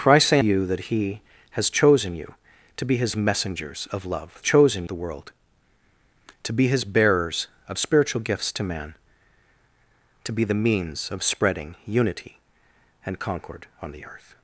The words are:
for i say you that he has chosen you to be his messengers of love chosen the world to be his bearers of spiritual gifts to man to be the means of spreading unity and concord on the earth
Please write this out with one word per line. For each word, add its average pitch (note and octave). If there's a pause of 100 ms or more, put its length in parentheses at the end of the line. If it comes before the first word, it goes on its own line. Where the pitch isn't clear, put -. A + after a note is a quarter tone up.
for -
i C#3+
say D3
you F#2+
that F#2
he G#2 (360)
has G#2+
chosen C3+
you D#2+ (400)
to C3
be B2
his A#2
messengers F#2+
of F#2
love E2
chosen B2
the F2+
world E2 (1120)
to A#2+
be B2
his B2+
bearers F#2+ (200)
of -
spiritual C#3+
gifts -
to -
man D#2+ (1300)
to A2+
be A2
the G#2
means G#2
of G2
spreading F2 (140)
unity G#2+ (640)
and F#2+
concord E2+ (160)
on D#2
the D2+
earth -